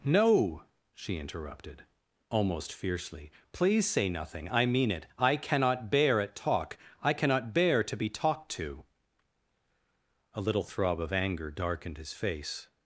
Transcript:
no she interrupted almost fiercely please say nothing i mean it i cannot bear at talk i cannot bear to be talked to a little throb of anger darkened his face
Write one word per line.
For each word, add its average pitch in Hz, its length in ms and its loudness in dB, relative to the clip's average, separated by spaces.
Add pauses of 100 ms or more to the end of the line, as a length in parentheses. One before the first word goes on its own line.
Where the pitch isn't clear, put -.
no 151 600 4 (300)
she - 240 -4
interrupted 76 680 -10 (480)
almost 98 420 0
fiercely 80 580 -6 (200)
please 202 360 2
say 101 220 0
nothing 80 400 -6
i 120 160 2
mean 123 240 2
it 85 160 -4 (140)
i 131 180 4
cannot 127 540 0
bear 139 280 4
at 101 160 -2
talk 98 420 -2 (260)
i 147 100 2
cannot 131 400 0
bear 160 300 4
to - 120 -4
be 110 140 -2
talked - 440 -2
to 71 300 -8 (1500)
a 107 80 -4
little 101 220 2
throb 90 360 0
of 82 140 -2
anger 92 380 -2
darkened 85 460 -4
his 78 160 -12
face - 540 -6 (180)